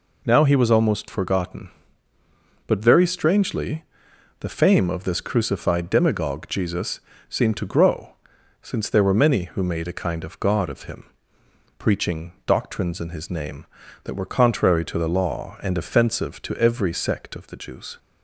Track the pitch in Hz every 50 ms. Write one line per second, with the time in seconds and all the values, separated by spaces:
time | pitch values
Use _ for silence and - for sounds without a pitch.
0 | _ _ _ _ _ 113 117 139 156 139 143 131 123 110 113 110 113 110 107 -
1 | - - - - 95 - 95 95 87 - - - - - - _ _ _ _ _
2 | _ _ _ _ _ _ _ _ _ _ _ _ _ - 113 101 107 117 131 170
3 | 185 175 - - - 156 190 208 190 - - 80 76 87 147 160 _ _ _ _
4 | _ _ _ _ _ _ _ _ - - - - 151 185 208 143 95 87 87 90
5 | - 92 87 - - - - 120 110 - 104 - - 95 87 87 87 87 - 120
6 | 170 165 107 - 82 71 69 78 - _ - 98 90 85 85 87 104 - - -
7 | _ _ - - _ _ - - 123 113 104 - 107 92 - 139 180 165 - -
8 | - - _ _ _ _ _ _ _ _ _ _ _ - - 113 107 - - 107
9 | 98 98 95 107 139 156 139 98 87 - - 98 92 90 85 82 80 85 - -
10 | - 87 82 82 80 82 - _ - 98 107 107 92 73 69 - - - 78 -
11 | - _ _ _ _ _ _ _ _ _ _ _ _ _ _ _ - 110 101 -
12 | - 104 85 80 82 85 - _ _ - 95 82 - - - - 95 87 82 -
13 | 85 85 82 80 82 - 90 80 73 76 73 71 - _ _ - - - - _
14 | _ - - - 95 - - - 127 120 110 - - 95 87 82 82 - - 85
15 | 82 82 85 92 92 82 60 55 53 - - - - 95 92 87 85 - - 123
16 | 117 117 - - 82 71 - - - - - - 113 120 120 120 104 87 80 -
17 | - - 95 - - - - 85 - - - - - - 65 - - - - -
18 | _ _ _ _